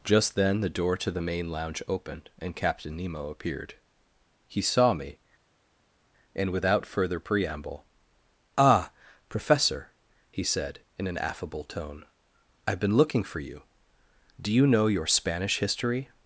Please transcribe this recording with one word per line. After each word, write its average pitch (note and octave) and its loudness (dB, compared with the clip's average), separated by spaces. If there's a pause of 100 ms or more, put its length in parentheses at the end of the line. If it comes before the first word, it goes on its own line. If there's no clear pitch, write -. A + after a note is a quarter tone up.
Just G#2 2
then G2 2
the G2 0
door F2+ 0
to - -4
the F2 -4
main E2+ -4
lounge D#2+ -6
opened D#2+ -8 (100)
and F2 -8
Captain E2 -4
Nemo D#2+ -6
appeared. - -8 (720)
He - -4
saw B2 4
me, C#2+ -8 (1160)
and F#2+ -2
without F#2 2
further F2+ -2
preamble: D#2 -4 (760)
"Ah, B2+ 6 (380)
professor," - 0 (380)
he F#2 -6
said C#2+ -4 (180)
in F#2+ -2
an F2 -4
affable D#2 -6
tone, D2 -10 (640)
"I've G2 -2
been G#2 2
looking B2+ 4
for - -8
you. C2 -12 (760)
Do G#2 -2
you C3 6
know A2 6
your F#2+ 0
Spanish F2+ -2
history?" A#2+ -2 (140)